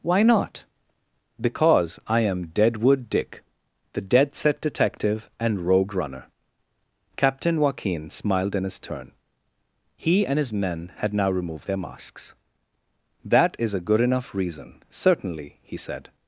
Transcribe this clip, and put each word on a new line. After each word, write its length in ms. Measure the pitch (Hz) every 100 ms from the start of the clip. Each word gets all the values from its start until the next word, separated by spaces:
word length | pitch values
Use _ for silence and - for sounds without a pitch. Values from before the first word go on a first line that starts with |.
"Why 220 | 165 185
not?" 420 | 226 220 98 - - _ _ _ _ _ _ -
"Because 600 | 120 - 160 117 85 - -
I 140 | 117
am 260 | 107 90 85
Deadwood 600 | 92 110 113 120 139 113
Dick, 340 | 95 65 - _ _ _ _ _
the 80 | -
Dead 340 | 98 123 147
Set 260 | - 151 143
Detective 680 | 151 - 110 - 104 107 - _
and 220 | 117 101
Rogue 320 | 87 92 98
Runner." 340 | 95 73 65 - _ _ _ _ _ _ _ _
Captain 440 | - 135 131 170 165
Joaquin 500 | 143 131 104 82 78
smiled 460 | - 104 92 101
in 80 | 98
his 160 | 95 -
turn. 320 | - 69 - _ _ _ _ _ _ _ _
He 300 | _ 160 190
and 140 | 202 143
his 120 | 135
men 400 | 104 95 82 87 -
had 160 | 104
now 160 | 104 98
removed 400 | 92 87 80 -
their 100 | 95
masks. 580 | 85 67 - - - - _ _ _ _ _ _ _ _
"That 300 | 104 120 175 -
is 140 | 113
a 80 | 98
good 180 | 87 107
enough 340 | 123 127 -
reason, 500 | 98 90 76 - - _
certainly," 720 | - 185 175 92 80 71 _
he 140 | _
said. 340 | 87 - 67 65 _